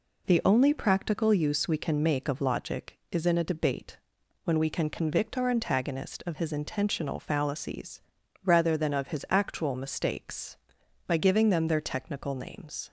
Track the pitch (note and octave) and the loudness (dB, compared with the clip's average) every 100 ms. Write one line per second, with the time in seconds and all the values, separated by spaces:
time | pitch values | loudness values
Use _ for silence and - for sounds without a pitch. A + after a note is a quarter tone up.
0 | _ _ - F3 F#3 A3 C#4 C#4+ - F#3+ | _ _ 2 4 6 6 4 4 2 2
1 | - G#3 A3 G3+ D3 D3 - D#3 - D3 | 0 0 2 4 2 0 0 0 0 2
2 | D#3+ C3+ - C3+ C3+ A#2+ - C3 - _ | 2 2 -2 0 0 0 -2 -8 -8 _
3 | _ E3+ E3+ E3+ E3 D#3 D3 - - - | _ -2 2 0 0 0 0 0 -10 -20
4 | _ _ _ _ - D#3+ D#3+ D#3+ D3+ - | _ _ _ _ 0 2 2 0 -2 0
5 | D#3+ F3 A3 B3+ B3 A#3+ - C3 C3+ C3 | 0 0 -2 -2 0 0 0 -2 -2 -6
6 | - - - D#3 D#3+ D3 D3 - G3+ - | -8 -8 -8 -4 -2 -2 -4 -2 -2 -2
7 | D3 D3 - D3 D3 D3 - - - - | -4 -6 -2 -2 -2 -4 -8 -8 -10 -16
8 | _ _ _ _ - E3+ E3 D#3 D3 C#3+ | _ _ _ _ 4 4 4 0 0 0
9 | C#3 D3 - G3 G3 - D3+ B2+ C3+ - | -2 -6 0 0 0 -4 -4 -2 -6 -2
10 | C#3 - - - - - _ _ _ _ | -2 -4 -8 -10 -10 -16 _ _ _ _
11 | - E3 F#3 G3 A3 E3+ D#3+ D#3 - C3+ | -2 2 2 4 2 2 2 -2 -2 -6
12 | - C#3+ C#3+ C3+ - - D3+ - - | -6 -8 -6 -6 -8 -12 -12 -12 -12